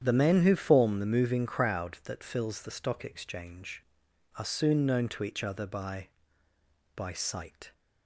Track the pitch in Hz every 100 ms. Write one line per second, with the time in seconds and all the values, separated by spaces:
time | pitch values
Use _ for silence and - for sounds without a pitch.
0 | 127 123 147 185 180 190 - 139 113 101
1 | 104 120 120 123 120 - 117 92 90 -
2 | - 117 - 123 110 104 - - - -
3 | - - - 90 87 87 92 - _ _
4 | _ _ _ - - - 151 151 139 123
5 | 120 - 101 - 101 98 101 101 95 95
6 | 92 _ _ _ _ _ _ _ _ -
7 | 92 92 - 95 82 _ - _ _ _